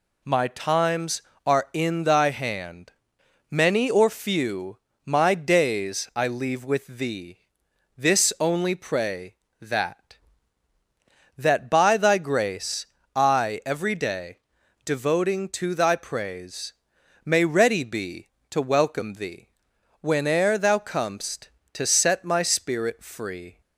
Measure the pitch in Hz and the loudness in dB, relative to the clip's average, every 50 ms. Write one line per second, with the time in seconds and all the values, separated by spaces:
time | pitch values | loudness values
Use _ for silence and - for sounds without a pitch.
0 | _ _ _ _ _ 139 139 127 123 123 - - - 156 156 165 165 165 165 165 | _ _ _ _ _ -2 0 0 0 -2 -6 -6 -2 0 2 2 2 2 0 -2
1 | 165 160 - - _ _ _ _ _ 143 139 139 - _ - 156 160 165 170 165 | -4 -6 -8 -8 _ _ _ _ _ 2 2 2 2 _ -4 -2 0 0 0 0
2 | 165 156 151 151 151 147 135 120 135 120 107 95 90 87 85 87 87 _ _ _ | 2 4 4 4 4 2 0 -2 -4 -4 -4 -6 -8 -10 -14 -18 -20 _ _ _
3 | _ _ _ _ _ _ _ _ _ _ 147 151 156 175 196 220 240 269 - 202 | _ _ _ _ _ _ _ _ _ _ 0 2 2 4 4 2 0 4 4 4
4 | 220 220 - - - 214 190 165 131 113 101 92 92 95 98 _ _ _ _ _ | 4 4 2 -4 -4 -2 0 0 0 -2 -4 -6 -8 -10 -14 _ _ _ _ _
5 | _ 139 143 143 160 180 196 175 147 143 175 175 156 127 113 104 98 98 98 - | _ 0 2 4 4 4 2 0 2 2 4 4 4 2 0 -2 -4 -4 -6 -8
6 | - - _ 120 123 123 120 123 131 131 127 123 123 131 139 135 - - 127 120 | -10 -6 _ -2 -2 -2 -2 -4 -4 -4 -4 -6 -4 -4 -4 -4 -4 -10 -8 -6
7 | 131 123 110 95 87 87 90 _ _ _ _ _ _ _ _ _ _ _ _ - | -6 -6 -6 -8 -12 -16 -20 _ _ _ _ _ _ _ _ _ _ _ _ 0
8 | 127 156 190 196 - - - _ 160 165 170 175 175 180 180 180 - - 156 127 | 2 4 4 4 2 0 0 _ 0 0 2 0 0 -2 -4 -4 -6 -4 -2 -2
9 | 113 104 98 90 92 92 _ _ _ _ _ _ 117 107 117 107 95 85 - _ | -2 -2 -4 -8 -10 -16 _ _ _ _ _ _ -8 -2 -2 -2 -2 -2 -6 _
10 | _ _ - _ _ _ _ _ _ _ _ _ _ _ _ _ _ _ _ _ | _ _ -20 _ _ _ _ _ _ _ _ _ _ _ _ _ _ _ _ _
11 | _ _ _ _ _ _ _ - 127 156 143 127 131 120 156 160 180 196 226 214 | _ _ _ _ _ _ _ -2 2 2 2 2 0 2 4 4 6 4 4 4
12 | 196 208 208 196 160 139 139 123 107 101 95 98 - - - - - _ _ _ | 4 4 2 2 0 -2 0 0 0 -2 -4 -6 -8 -8 -8 -8 -10 _ _ _
13 | _ _ _ 135 139 139 135 131 117 110 107 - - 135 143 147 175 214 214 170 | _ _ _ 2 4 4 4 2 2 -2 -4 -8 -6 -6 -6 -4 -2 -4 -2 -2
14 | 151 113 95 92 87 87 90 _ _ _ _ _ _ _ _ _ _ 156 147 127 | -2 -4 -4 -4 -8 -12 -16 _ _ _ _ _ _ _ _ _ _ -4 -4 -2
15 | 120 147 156 175 185 190 196 190 196 190 - - 180 180 180 160 170 165 170 170 | 0 2 2 2 2 0 -2 -4 -6 -8 -8 -6 -4 -4 0 2 2 2 2 0
16 | - - 147 117 104 98 92 90 90 92 - - - - _ _ _ _ _ _ | -4 -8 -6 -6 -6 -6 -8 -12 -14 -14 -14 -12 -14 -14 _ _ _ _ _ _
17 | _ _ _ _ _ 151 160 165 170 165 147 180 226 247 226 175 131 113 110 107 | _ _ _ _ _ 0 2 2 2 4 4 4 4 4 4 0 -2 -4 -4 -4
18 | 98 90 85 87 - _ _ _ _ _ - 156 135 127 135 143 156 151 - 143 | -4 -6 -8 -12 -16 _ _ _ _ _ -4 -4 0 2 4 2 2 2 0 -6
19 | - 107 101 104 104 90 87 90 _ _ _ _ _ _ _ _ _ _ _ _ | -8 -8 -8 -8 -10 -10 -10 -14 _ _ _ _ _ _ _ _ _ _ _ _
20 | - 151 156 147 143 147 156 170 185 202 220 208 196 202 208 208 208 - - 147 | -2 0 0 0 2 2 2 2 2 2 0 2 2 2 2 2 -2 -4 -4 -4
21 | 117 104 98 101 - - - - - _ _ _ _ _ _ - 139 - - - | -4 -4 -6 -10 -10 -10 -10 -12 -16 _ _ _ _ _ _ -6 -2 0 2 2
22 | - 170 190 185 - 175 170 175 175 - - - _ - 127 117 113 117 - _ | 4 2 0 0 -2 -2 0 0 0 0 -2 -2 _ -4 -4 -2 -2 -4 -6 _
23 | - - - - 113 98 92 90 87 87 87 _ _ _ _ | -20 -18 -14 -10 -10 -8 -8 -10 -14 -16 _ _ _ _ _